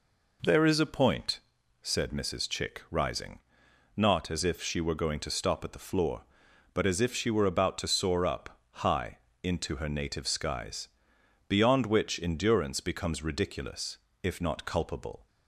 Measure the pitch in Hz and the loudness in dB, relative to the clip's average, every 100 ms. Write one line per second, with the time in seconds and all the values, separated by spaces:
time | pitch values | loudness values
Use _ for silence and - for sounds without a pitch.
0 | _ _ _ _ - 160 156 156 151 - | _ _ _ _ 4 6 6 4 0 4
1 | 127 64 - - _ _ _ _ - - | 2 4 -4 -6 _ _ _ _ -4 -2
2 | 65 71 67 - - - - - - 80 | 0 -2 -6 -6 -6 -4 -4 -6 -4 -2
3 | 67 58 50 50 _ _ _ _ _ - | 0 -2 -10 -16 _ _ _ _ _ 2
4 | 107 85 - 80 87 82 - 87 82 80 | 4 4 0 0 0 0 -4 -2 -2 0
5 | 82 76 76 - 95 82 - - - 92 | -2 -2 -6 -2 -2 -2 -6 -12 -4 0
6 | 80 58 - _ _ _ _ - 95 92 | 0 -2 -12 _ _ _ _ 0 0 2
7 | 120 - 120 107 101 90 92 - 90 - | 0 0 0 2 2 2 0 0 -2 0
8 | 95 90 90 64 - - _ - 101 73 | 2 2 0 -2 -10 -20 _ -2 0 0
9 | 57 - _ _ 90 87 - 76 78 73 | -2 -14 _ _ -4 -2 -4 -4 -4 -4
10 | 71 - 67 - 78 62 53 - - _ | -4 -6 -6 -4 -4 -4 -8 -12 -12 _
11 | _ _ _ _ _ 101 113 135 104 107 | _ _ _ _ _ 4 6 4 4 2
12 | - - 85 78 101 110 73 67 - 80 | 2 -2 -2 0 4 4 2 -4 -6 -4
13 | 85 76 78 73 95 - 62 50 - - | -4 -2 -4 -2 -2 -4 -10 -8 -10 -10
14 | _ _ 92 - 85 67 - 87 78 - | _ _ -6 -2 -2 -2 -2 -2 -2 -6
15 | - - _ _ | -8 -14 _ _